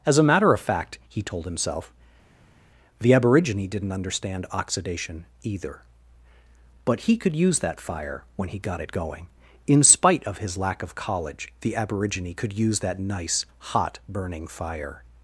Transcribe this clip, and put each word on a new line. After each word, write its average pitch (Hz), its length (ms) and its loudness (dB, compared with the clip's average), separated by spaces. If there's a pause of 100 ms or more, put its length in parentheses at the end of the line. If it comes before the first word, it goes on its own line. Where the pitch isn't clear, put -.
As 143 120 6
a 160 60 8
matter 160 300 6
of 104 60 2
fact, - 380 -4 (100)
he - 140 -6
told 87 240 -8
himself, 80 480 -6 (1080)
the 120 140 6
aborigine 120 540 4
didn't 98 240 -6
understand 95 600 -6
oxidation, 85 720 -6 (160)
either. 90 420 -8 (1000)
But 120 160 2
he 226 160 4
could 165 180 -2
use 175 240 2
that 82 200 -4
fire, 73 440 -8 (120)
when 92 140 -4
he 101 100 -8
got 87 200 -4
it 78 140 -10
going. 82 360 -6 (380)
In 143 180 6
spite - 420 6
of 101 120 -6
his 95 200 -6
lack 95 240 -4
of - 140 -10
college, 82 520 -6 (140)
the 113 140 -2
aborigine 101 580 -2
could 101 260 -6
use 110 220 2
that 92 200 -4
nice, 95 460 -4 (120)
hot, - 500 -2
burning 90 400 -6
fire.... 78 560 -10 (200)